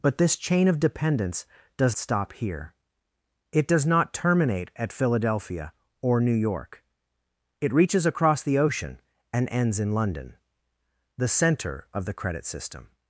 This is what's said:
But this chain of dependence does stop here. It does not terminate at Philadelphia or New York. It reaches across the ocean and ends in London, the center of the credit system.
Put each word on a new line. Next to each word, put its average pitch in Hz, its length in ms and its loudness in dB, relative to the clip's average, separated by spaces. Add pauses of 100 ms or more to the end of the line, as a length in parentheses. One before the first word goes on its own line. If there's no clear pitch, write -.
But 143 160 2
this 170 180 2
chain 180 320 2
of 170 120 2
dependence 143 640 0 (320)
does 127 180 2
stop 101 380 -4
here. 78 400 -8 (760)
It 151 160 0
does 156 180 2
not 165 280 2
terminate 143 640 0
at 117 160 -6
Philadelphia 110 800 0 (300)
or 123 180 2
New 120 140 4
York. 107 500 -2 (760)
It 135 120 -2
reaches 170 340 4
across 156 360 2
the 139 160 0
ocean 110 420 -2 (320)
and 123 180 0
ends 117 300 0
in 104 120 0
London, 87 440 -2 (840)
the 123 100 -2
center 120 680 -2
of 98 100 -4
the 98 100 -6
credit 82 320 -6
system. - 440 -12 (200)